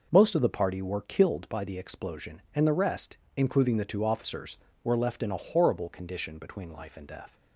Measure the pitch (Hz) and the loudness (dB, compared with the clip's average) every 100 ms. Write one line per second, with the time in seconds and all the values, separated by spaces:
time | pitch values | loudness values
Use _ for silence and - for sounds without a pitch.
0 | _ 170 214 151 123 - 95 95 95 104 | _ 6 8 4 0 2 0 0 -4 -4
1 | - - 190 92 - 107 101 90 - - | -4 4 4 4 -4 -6 -4 -8 -10 -8
2 | 92 78 - 78 _ 147 156 151 190 90 | -8 -8 -12 -14 _ 2 2 2 0 -2
3 | - - _ - 131 135 127 113 101 104 | -10 -14 _ -2 2 4 4 2 -2 -2
4 | 107 110 - 78 - - _ _ 120 120 | 0 0 -4 -10 -10 -16 _ _ 0 0
5 | 120 - 110 95 - 165 165 92 85 - | 0 -2 -4 -4 -2 4 4 2 -6 -8
6 | 87 90 - 78 - - 85 80 78 - | -8 -6 -8 -10 -12 -12 -12 -12 -14 -16
7 | 73 76 - _ _ | -14 -14 -16 _ _